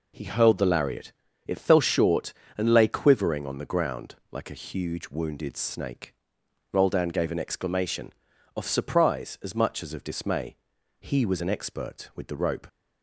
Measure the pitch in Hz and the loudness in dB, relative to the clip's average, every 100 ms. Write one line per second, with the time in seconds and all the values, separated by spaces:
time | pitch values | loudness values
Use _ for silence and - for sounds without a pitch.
0 | _ - 95 117 113 98 95 82 71 58 | _ -14 -6 6 6 6 2 2 0 -4
1 | - _ _ _ - 90 - 160 - - | -10 _ _ _ -8 -6 4 4 6 2
2 | 101 82 - - - - 113 117 110 - | 4 2 -2 -18 -14 -4 4 6 4 4
3 | 147 127 90 76 69 69 71 87 78 60 | 4 4 2 -2 -6 -8 -4 -2 -2 -6
4 | 57 - _ 65 - 73 - 95 87 85 | -12 -18 _ -12 -10 -14 -8 -4 -4 -6
5 | - 76 80 73 73 - - - 67 60 | -6 -4 -4 -4 -8 -6 -8 -6 -8 -10
6 | - _ _ _ _ _ _ 98 95 92 | -18 _ _ _ _ _ _ 2 4 2
7 | 87 85 82 82 - - 87 92 92 - | 0 -2 -2 -4 -6 -6 -2 -2 -2 -6
8 | 58 _ _ _ _ - - - - 170 | -10 _ _ _ _ -10 -4 -4 0 2
9 | 151 69 65 - 92 107 113 - 78 76 | 2 0 -8 -12 -8 0 0 -2 -10 -10
10 | - - 98 85 60 - _ _ _ _ | -8 -6 -4 -4 -4 -14 _ _ _ _
11 | - 139 107 90 87 107 - - 60 - | -2 0 2 0 0 -2 -6 -8 -10 -10
12 | - - - 71 82 69 - _ _ _ | -16 -14 -10 -4 -2 -4 -10 _ _ _